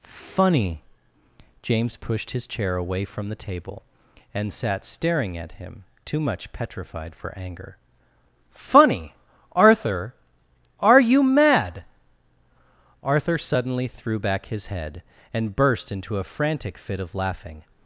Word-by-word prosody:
"FUNNY?" 135 - 0 0.8
James 115 0 -1
pushed 110 -2 -5
his 125 -1 -5
chair 100 -6 -3
away 90 +2 -3
from 105 0 -8
the 110 - -6
table, 90 -7 -10 0.5
and 105 0 -4
sat 95 +1 -1
staring 145 - -2
at 80 0 -11
him, 100 +3 -16 0.2
too 150 - -3
much 115 - -4
petrified 80 0 -9
for 100 - -11
anger. 90 -1 -12 0.7
"Funny! 80 -5 +5 0.4
Arthur, 125 - +5 0.6
are 235 +6 +9
you 260 +3 +5
mad?" 275 - +4 1.2
Arthur 150 +5 +1
suddenly 125 -2 -1
threw 110 -2 -6
back 95 -1 -3
his 105 -4 -6
head, 80 -7 -9 0.3
and 110 -3 -3
burst 135 -4 +2
into 100 +2 -6
a 95 - -3
frantic 150 - -4
fit 95 -1 -7
of 90 -3 -8
laughing. 90 -5 -6
105 Hz, 130 wpm, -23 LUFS, 95-135 Hz, 1.2 s, are